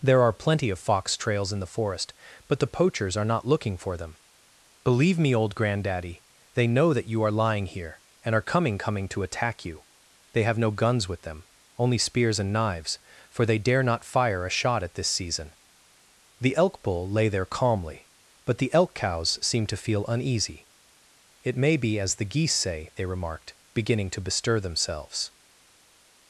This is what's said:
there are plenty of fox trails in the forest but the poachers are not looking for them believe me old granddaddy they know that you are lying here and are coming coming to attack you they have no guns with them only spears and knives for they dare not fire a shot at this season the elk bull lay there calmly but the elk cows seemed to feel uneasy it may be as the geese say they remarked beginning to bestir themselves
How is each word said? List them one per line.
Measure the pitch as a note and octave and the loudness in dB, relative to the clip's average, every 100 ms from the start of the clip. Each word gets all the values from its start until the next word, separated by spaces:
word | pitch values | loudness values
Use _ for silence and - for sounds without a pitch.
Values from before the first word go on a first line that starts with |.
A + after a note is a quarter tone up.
there | C3 C3 | 6 6
are | A#2+ | 6
plenty | G#2+ - D#3 A#2+ | 4 0 2 0
of | F2+ | -2
fox | - G2 - | 0 0 0
trails | - - G2+ G2 | -4 -2 -2 -2
in | G2+ | -4
the | F#2 | -6
forest | - G#2+ F2+ - - - - - | -4 -4 -4 -8 -12 -20 -20 -4
but | D3 | -2
the | C#3+ | 0
poachers | - F3+ - G2 | 2 0 2 -2
are | G#2 | 0
not | G#2+ A2+ | 0 0
looking | A#2+ D#3 A2+ F#2 | 0 0 0 -4
for | G2 E2+ | -6 -6
them | E2 D#2+ _ _ _ _ _ _ | -10 -14 _ _ _ _ _ _
believe | - B2 E3 E3+ | 0 4 4 4
me | D3 | 4
old | A#2 A2 | 4 0
granddaddy | - G#2+ G2+ G2 F#2 F2+ F2 _ _ _ | 0 0 0 -2 -4 -6 -14 _ _ _
they | - A#2+ | 0 2
know | A#2+ E3 | 4 4
that | B2 | 2
you | A2+ A2 | 0 0
are | G#2+ | 2
lying | G#2 A2 G#2+ F#2+ | 2 2 0 -4
here | F#2+ E2 - _ _ | -8 -12 -14 _ _
and | A#2+ | 0
are | A2 | 0
coming | - F3+ D#3 G2+ | 2 0 2 -2
coming | - G#2 F#2+ | -2 -4 -4
to | - | -4
attack | F#2 - A#2 - | -6 -2 -4 -4
you | F2 D#2 _ _ _ _ _ | -12 -12 _ _ _ _ _
they | A#2+ | 0
have | A2 A2+ | 2 2
no | A2+ | 0
guns | G2+ A2+ B2 F#2+ | 2 2 2 -2
with | F2 | -8
them | E2 D#2 - _ _ - | -10 -14 -18 _ _ -2
only | B2 A#2+ | 0 2
spears | - B2+ A#2 G#2+ | 0 2 2 2
and | G2 | 0
knives | G#2+ A2 E2+ D#2+ - - - - | 0 0 -2 -6 -10 -12 -20 -12
for | - | -2
they | A2+ A2 | 2 2
dare | A2+ C3 | 2 2
not | B2+ A#2 | 2 0
fire | - C3 B2 F#2+ | 0 0 2 0
a | F#2 | -2
shot | - B2+ A#2 | -2 0 0
at | F2 | -4
this | - F#2 | -4 -2
season | - F2 D#2 D2+ - _ _ _ _ _ _ _ _ | -2 -4 -6 -8 -18 _ _ _ _ _ _ _ _
the | B2+ | 0
elk | - F#3 - | 2 0 0
bull | G#2+ F2 F#2+ | -2 -2 0
lay | G#2+ A2 | 2 2
there | G2 | 0
calmly | F#2 - B2+ G#2+ E2 C#2 - _ _ _ | -4 0 2 2 -2 -12 -20 _ _ _
but | - A#2+ | -4 -2
the | C3 | 2
elk | D#3+ F3+ | 4 2
cows | - G2+ E2+ E2 - | 0 -4 -2 -2 -2
seemed | - A#2+ G#2 | -2 0 -2
to | G2+ | -4
feel | - G#2 | -2 -2
uneasy | G#2 A#2 C3+ A#2 - D#2 _ _ _ _ _ _ _ _ | 0 -2 0 -2 -2 -8 _ _ _ _ _ _ _ _
it | B2+ A#2+ | -4 0
may | C#3+ D#3+ | 2 2
be | A#2 G#2+ | 2 0
as | G2 | -2
the | - | -2
geese | G2 C#3+ D#3+ | -2 0 0
say | - F#2+ D#2+ D#2 - | 0 -2 -6 -10 -6
they | |
remarked | F#2 F2+ E2+ D#2+ - - _ | -4 -4 -6 -8 -14 -20 _
beginning | - G#2+ A2+ F#2+ | -4 0 0 0
to | - | -6
bestir | F#2 - - A2+ | -6 -4 0 0
themselves | F#2+ D#2+ - D#2 C#2 - - _ _ _ _ _ _ _ _ _ | -2 -4 -4 -6 -8 -8 -10 _ _ _ _ _ _ _ _ _